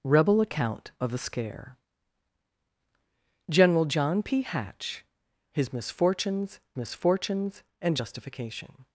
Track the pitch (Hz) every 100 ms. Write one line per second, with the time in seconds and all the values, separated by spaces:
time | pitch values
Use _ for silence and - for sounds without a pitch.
0 | 135 151 160 214 214 - 117 107 - _
1 | 127 123 - - 110 - - 131 _ _
2 | _ _ _ _ _ _ _ _ _ _
3 | _ _ _ _ - 160 180 165 156 151
4 | 143 190 - 262 254 147 101 - - -
5 | _ _ _ _ _ - 131 123 - -
6 | 175 190 196 196 196 - _ - 117 -
7 | 175 190 - 196 196 - _ _ 175 151
8 | 113 - 127 - 117 - - - -